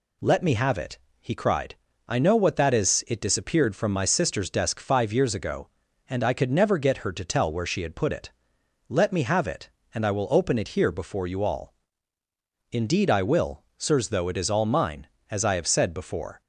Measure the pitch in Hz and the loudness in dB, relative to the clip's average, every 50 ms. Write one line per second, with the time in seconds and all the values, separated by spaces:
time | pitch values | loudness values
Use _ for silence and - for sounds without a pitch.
0 | _ _ _ _ - 117 170 190 - 170 120 104 131 135 123 92 65 - - _ | _ _ _ _ 2 2 2 2 2 0 0 2 2 0 0 -2 -4 -8 -12 _
1 | _ _ _ _ _ - 113 - - 120 90 73 64 - - _ _ _ _ _ | _ _ _ _ _ -8 -8 0 2 2 2 2 -2 -6 -14 _ _ _ _ _
2 | _ - 117 123 139 180 226 233 196 165 - - 143 139 127 113 95 - - - | _ -4 -2 2 4 4 4 6 4 2 4 4 2 4 4 2 2 2 0 -2
3 | - - 117 104 - 101 - 110 95 - - 165 143 113 101 - - 107 98 95 | -2 -4 -6 -4 -2 -2 -2 -2 -4 0 2 2 2 2 0 -2 -2 0 0 0
4 | 95 95 - - 170 151 - 107 92 - - 110 90 - - - - - 139 127 | 0 0 0 0 0 0 -2 -4 -4 -2 -2 -2 -2 -2 -4 -6 -2 0 2 2
5 | 120 104 107 127 139 120 98 95 82 80 71 69 67 _ _ _ _ _ _ _ | 2 2 2 0 2 2 0 -4 -4 -6 -6 -6 -10 _ _ _ _ _ _ _
6 | _ _ 131 123 113 120 131 - 135 127 135 170 214 208 202 156 127 - 127 - | _ _ -4 0 0 0 0 0 0 2 4 2 4 4 2 2 2 0 0 0
7 | - 101 85 - 92 - - 147 104 80 78 87 87 - - 101 85 80 80 - | -4 -6 -6 -6 -8 -2 0 0 0 0 0 -4 -4 -4 -4 -4 -6 -6 -4 -4
8 | 156 143 90 - - - _ _ _ _ _ _ _ _ _ _ _ _ 117 147 | -2 -2 -2 -4 -8 -16 _ _ _ _ _ _ _ _ _ _ _ _ 2 2
9 | 208 202 190 175 135 104 170 190 143 95 69 - - - _ _ _ _ - 117 | 2 2 2 -2 0 2 0 0 0 -2 -8 -10 -14 -20 _ _ _ _ -6 -2
10 | 110 104 101 101 101 - 135 180 185 - 139 117 98 - - 196 180 101 80 98 | 0 0 0 0 0 2 2 2 4 2 0 -2 -2 -2 0 0 0 0 0 -4
11 | 87 - - 101 92 90 90 95 104 98 78 - - - _ _ _ _ _ _ | -8 -6 -4 -4 -4 -4 -2 -2 -2 -2 -2 -4 -8 -14 _ _ _ _ _ _
12 | _ _ _ _ _ _ _ _ _ _ _ _ _ _ - 120 113 107 160 202 | _ _ _ _ _ _ _ _ _ _ _ _ _ _ -4 -2 0 2 2 2
13 | 208 151 113 98 95 104 151 175 92 71 71 - _ _ _ _ - - 156 135 | 4 4 4 2 4 2 2 2 0 -2 -6 -12 _ _ _ _ 0 2 2 2
14 | 110 - 110 92 87 90 90 95 87 95 104 107 110 107 127 160 143 85 73 71 | 2 0 -2 0 0 0 -2 -2 -2 0 0 0 2 2 2 0 0 -2 -4 -10
15 | 71 _ _ _ _ _ 107 101 110 107 95 87 80 - - 156 131 95 82 92 | -14 _ _ _ _ _ -4 -2 0 0 0 0 0 0 0 2 0 0 -2 -8
16 | - - - 85 76 50 92 - _ | -8 -6 -6 -6 -6 -8 -12 -16 _